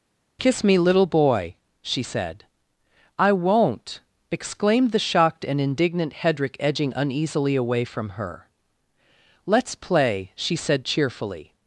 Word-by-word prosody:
"Kiss 255 -3 +2
me, 195 -2 +6
little 180 +2 +5
boy!" 135 - +1 0.3
she - - -2
said. - - -6 0.7
"I 195 +3 +5
won't!" 195 +4 +1 0.3
exclaimed 225 +3 +1
the 220 - +2
shocked 165 -3 +2
and 140 +1 -2
indignant 165 +3 -1
Hedrick, 150 -5 -1
edging 145 -1 -1
uneasily 140 +1 -1
away 120 -1 0
from 115 -3 -8
her. 95 -4 -10 1.0
"Let's 225 +6 +1
play," 125 - 0
she 175 - -2
said 145 -6 -1
cheerfully. 140 -7 -3
150 Hz, 125 wpm, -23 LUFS, 130-185 Hz, 1.0 s, me